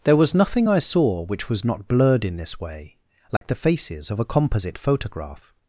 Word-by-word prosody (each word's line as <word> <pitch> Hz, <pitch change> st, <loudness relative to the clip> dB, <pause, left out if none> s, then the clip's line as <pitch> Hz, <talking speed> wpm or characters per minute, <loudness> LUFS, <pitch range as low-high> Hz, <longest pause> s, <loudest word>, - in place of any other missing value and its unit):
There 150 Hz, -, +6 dB
was 155 Hz, -1 st, +4 dB
nothing 200 Hz, +5 st, +2 dB
I 205 Hz, -3 st, +3 dB
saw 135 Hz, -, +2 dB
which 100 Hz, +5 st, -6 dB
was 110 Hz, -4 st, -1 dB
not 115 Hz, -4 st, -3 dB
blurred 130 Hz, -1 st, +3 dB
in 90 Hz, -3 st, -6 dB
this 80 Hz, -1 st, -4 dB
way, 75 Hz, -3 st, -14 dB, 0.4 s
like -, -, -5 dB
the -, -, -1 dB
faces 85 Hz, -, 0 dB
of 105 Hz, -, -5 dB
a 115 Hz, -, -1 dB
composite 115 Hz, -10 st, -1 dB
photograph. 95 Hz, -, -5 dB
115 Hz, 200 wpm, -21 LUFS, -, 0.4 s, There